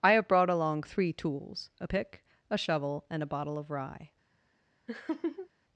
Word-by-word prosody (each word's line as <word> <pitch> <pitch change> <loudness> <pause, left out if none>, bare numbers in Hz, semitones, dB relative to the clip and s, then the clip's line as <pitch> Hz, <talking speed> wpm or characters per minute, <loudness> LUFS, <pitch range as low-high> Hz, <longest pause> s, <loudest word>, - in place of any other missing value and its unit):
"I 190 +3 +11
have 220 -1 +6
brought 180 -1 +7
along 155 -3 +2
three 180 +1 0
tools, 150 -3 -5
a 180 - -6
pick, 195 +2 -3 0.3
a 210 - +2
shovel, 145 -5 0
and 160 -2 -3
a 150 - -2
bottle 145 +1 -3
of 150 +1 -10
rye. 145 +2 -7
155 Hz, 155 wpm, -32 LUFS, 145-180 Hz, 0.3 s, I